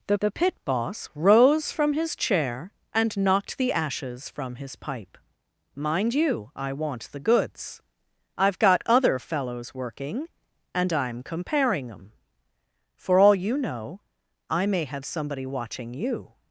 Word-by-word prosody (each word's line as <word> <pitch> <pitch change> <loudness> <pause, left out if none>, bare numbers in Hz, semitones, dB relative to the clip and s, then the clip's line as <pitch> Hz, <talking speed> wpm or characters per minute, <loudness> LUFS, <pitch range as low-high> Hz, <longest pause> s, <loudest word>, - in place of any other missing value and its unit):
The 205 0 +2
the 210 0 +1
pit 360 - +1
boss 130 - -3
rose 240 - +6
from 295 -1 +1
his 325 +1 -1
chair 160 - -1 0.2
and 225 -1 +1
knocked 195 0 +1
the 260 -1 +1
ashes 130 -4 -3
from 130 -4 -7
his 135 -3 -9
pipe. 115 -11 -9 0.6
"Mind 160 +11 0
you 290 - 0
I 135 0 -4
want 140 -5 -5
the 145 - -9
goods. 230 +12 0 0.6
I've 195 0 +2
got 185 -4 +5
other 235 - +5
fellows 125 -4 -5
working, 140 - -6 0.5
and 180 0 0
I'm 125 -5 -2
comparing 180 - -1
'em. 105 -1 -17 0.8
For 185 0 +2
all 205 +1 +9
you 205 +8 -1
know, 175 - -5 0.5
I 170 +4 +1
may 190 -5 +1
have 140 -1 -8
somebody 145 -4 -5
watching 125 -2 -6
you." 235 - -4
165 Hz, 145 wpm, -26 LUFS, 130-210 Hz, 0.8 s, all